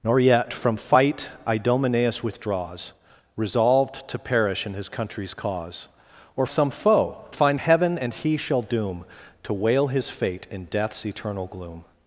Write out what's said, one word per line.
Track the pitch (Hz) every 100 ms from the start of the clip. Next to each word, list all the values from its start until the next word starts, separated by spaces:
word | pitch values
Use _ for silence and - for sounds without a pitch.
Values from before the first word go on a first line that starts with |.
Nor | 110 131
yet | 127 120 -
from | - 123 110
fight | - 135 139 147 - - -
Idomeneus | 110 117 123 131 120 120 -
withdraws; | 113 - 107 95 85 87 - _ _ _ _ -
Resolved | 107 120 117 131 131 - -
to | 123
perish | - 123 104 95
in | 104
his | 98 98
country's | - 110 - 95
cause, | - 107 92 85 - - _ _ - -
Or | - 131
some | - 143
foe, | - 214 202 87 - -
find | - 143
heaven | 143 165 165 175 170
and | 120
he | - 156 156
shall | - 135
doom | 104 117 101 87 85 - - _
To | -
wail | 101 110 131 143
his | 131 -
fate | - 104 90 -
in | 98 90
death's | 104 107 -
eternal | 107 - 110 101 92
gloom. | 95 87 82 - _